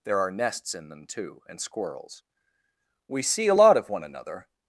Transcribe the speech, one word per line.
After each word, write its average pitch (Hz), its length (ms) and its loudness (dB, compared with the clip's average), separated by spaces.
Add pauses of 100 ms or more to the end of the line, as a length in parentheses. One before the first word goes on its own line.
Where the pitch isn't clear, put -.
There 104 160 -2
are 92 120 -2
nests 107 440 -4
in 80 140 -14
them, 76 180 -18
too, - 420 -12
and 85 100 -18
squirrels. - 640 -10 (840)
We 135 160 -6
see 220 240 0
a 196 80 6
lot 208 220 10
of 113 120 0
one 92 160 -6
another.' 73 460 -14 (180)